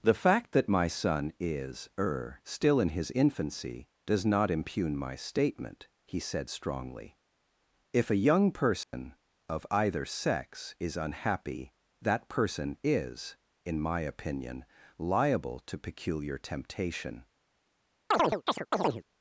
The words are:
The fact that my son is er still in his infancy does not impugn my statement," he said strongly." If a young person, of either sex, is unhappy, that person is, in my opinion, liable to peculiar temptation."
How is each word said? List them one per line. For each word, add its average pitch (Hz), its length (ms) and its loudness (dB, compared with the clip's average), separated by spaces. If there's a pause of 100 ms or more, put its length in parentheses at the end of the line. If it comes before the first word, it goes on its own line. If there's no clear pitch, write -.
The 110 120 8
fact 208 380 4
that 147 140 6
my 92 200 6
son 78 520 0
is 69 500 -4 (100)
er 65 440 -2
still 147 360 2
in 95 100 4
his 80 220 -2
infancy 71 760 0 (180)
does 98 180 2
not 104 260 4
impugn 80 460 0
my 67 180 -6
statement," - 760 -4 (180)
he 90 140 -4
said 69 300 -4
strongly." 64 680 -8 (760)
If 120 160 2
a 110 60 4
young 156 380 6
person, 67 640 -2 (340)
of 80 220 -4
either 98 340 2
sex, - 760 -4
is 85 180 -4
unhappy, 78 760 -4 (280)
that 110 280 0
person 76 560 -2
is, 73 520 -2 (280)
in 82 160 -2
my 82 200 0
opinion, 67 640 -6 (340)
liable 87 680 0
to - 100 -8
peculiar 73 640 -4
temptation." 71 840 -6 (2000)